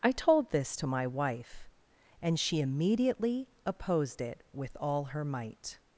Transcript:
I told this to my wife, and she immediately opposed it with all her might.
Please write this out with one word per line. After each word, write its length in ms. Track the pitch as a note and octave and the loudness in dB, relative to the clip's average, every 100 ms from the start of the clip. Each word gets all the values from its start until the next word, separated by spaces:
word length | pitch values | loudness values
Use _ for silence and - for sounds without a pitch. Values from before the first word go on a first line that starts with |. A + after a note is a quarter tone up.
I 80 | B3 | 2
told 380 | C4 - D#4 C4+ | 4 6 6 6
this 260 | D3+ C3 - | 0 0 -4
to 100 | C#3+ | -2
my 180 | C3 | 0
wife, 640 | B2+ C3 C#3+ A#2+ - - - - _ _ _ - | -2 0 -2 -2 -10 -14 -16 -20 _ _ _ -4
and 160 | E3+ E3 | 0 0
she 200 | - D#3+ | 0 0
immediately 920 | C3+ C#3 F3 A3+ B3+ - A3+ B3 C4 _ - | 0 2 2 4 2 2 -2 -2 -6 _ -6
opposed 520 | - - E3+ C#3 - | -6 0 0 0 -4
it 220 | A#2+ - - | -8 -8 -14
with 240 | - C3 - | -10 -10 -6
all 260 | D3 C#3+ | -2 -2
her 200 | C#3 D3+ | -2 -6
might. 540 | D3 C3 A2+ - - - _ | -4 -4 -6 -10 -16 -16 _